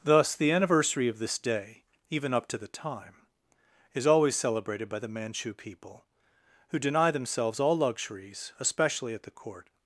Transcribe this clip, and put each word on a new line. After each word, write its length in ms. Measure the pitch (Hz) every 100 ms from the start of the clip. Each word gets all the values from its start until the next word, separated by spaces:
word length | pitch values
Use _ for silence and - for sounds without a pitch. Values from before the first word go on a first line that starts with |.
Thus 300 | 147 151 143
the 180 | - 151
anniversary 560 | 175 185 165 147 143 120
of 120 | 110
this 180 | 110 -
day, 460 | 123 110 101 113 _ _ _
even 240 | 156 139
up 140 | 123 -
to 100 | 113
the 100 | 101
time, 480 | - 156 117 92 - _ _ _ _ _ _ _
is 140 | 135 139
always 280 | 156 147
celebrated 540 | - 127 110 107 104 107
by 80 | 104
the 100 | 110
Manchu 460 | 110 110 110 113
people, 520 | 104 110 95 - 101 _ _ _ _ _ _ _
who 100 | 156
deny 320 | 139 151 165
themselves 480 | 147 123 - 113 107
all 180 | 143 165
luxuries, 760 | 135 113 - 101 98 104 - -
especially 540 | 131 - 156 - 123
at 100 | 110
the 80 | -
Court. 400 | - 113 90 - _